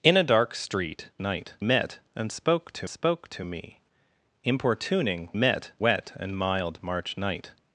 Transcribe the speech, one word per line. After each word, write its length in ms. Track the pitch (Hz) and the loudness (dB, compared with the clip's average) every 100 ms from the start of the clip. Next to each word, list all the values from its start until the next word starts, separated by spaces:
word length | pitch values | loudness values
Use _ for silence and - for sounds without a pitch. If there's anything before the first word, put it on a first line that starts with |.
In 140 | 156 190 | 8 6
a 60 | |
dark 320 | 160 113 117 | 6 4 4
street 560 | - - 98 85 - - - | -4 -4 -2 -2 -6 -16 -6
night 360 | 98 87 - - | -4 -4 -6 -4
met 400 | 107 127 - - _ | 2 2 2 -8 _
and 160 | - 110 | -6 -6
spoke 400 | - - 165 - | -2 0 0 -2
to 160 | - 92 | -12 -10
spoke 400 | - 160 170 - | -2 -2 -2 -8
to 160 | - | -10
me, 380 | 87 85 - - _ _ _ _ _ _ | -8 -8 -10 -20 _ _ _ _ _ _
Importuning, 840 | 120 131 131 110 - 190 120 87 85 | -2 0 0 0 0 0 0 -2 -4
met 400 | 104 123 - - _ | 2 2 2 -6 _
wet 320 | 113 101 - - | 2 2 -4 -10
and 200 | 95 95 | -6 -2
mild 460 | 95 95 85 82 | 0 0 -2 -6
March 340 | 90 90 - - | -4 -4 -4 -6
night. 360 | 98 80 - _ _ | -4 -4 -10 _ _